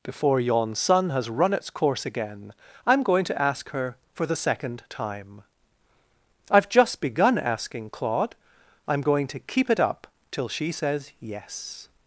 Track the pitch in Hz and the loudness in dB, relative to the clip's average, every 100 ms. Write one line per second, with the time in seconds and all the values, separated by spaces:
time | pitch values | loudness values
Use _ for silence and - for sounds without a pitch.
0 | - - 147 131 120 117 110 107 - 185 | -12 0 2 4 4 2 0 -2 4 4
1 | 185 135 117 117 190 196 - - 147 127 | 4 -2 -2 0 2 0 -6 -2 0 0
2 | 127 117 107 104 101 - - - - 269 | -6 -6 -6 -8 -16 -20 -20 -4 2 2
3 | 233 185 185 - 143 135 - 139 127 117 | 4 2 2 0 0 -2 -8 -6 -6 -8
4 | _ - 151 165 151 117 127 120 - - | _ -6 -4 0 0 -2 -4 -8 -12 -6
5 | 110 101 98 101 - _ _ _ _ _ | -6 -6 -12 -20 -20 _ _ _ _ _
6 | _ _ _ _ _ 202 196 240 240 - | _ _ _ _ _ 4 6 4 4 0
7 | 143 117 220 240 127 113 - 120 110 - | -4 4 4 4 0 -2 -6 -10 -10 -6
8 | 120 117 226 - _ _ _ _ - 143 | -2 0 -2 -6 _ _ _ _ -4 0
9 | 143 143 135 - - - 254 220 117 - | 2 2 0 -8 -4 0 2 2 2 0
10 | - _ _ - 120 - 156 156 147 147 | -12 _ _ -6 -4 -4 -6 -2 -2 -4
11 | 139 _ 113 104 - - - - - _ | -8 _ -10 -10 -12 -14 -14 -16 -20 _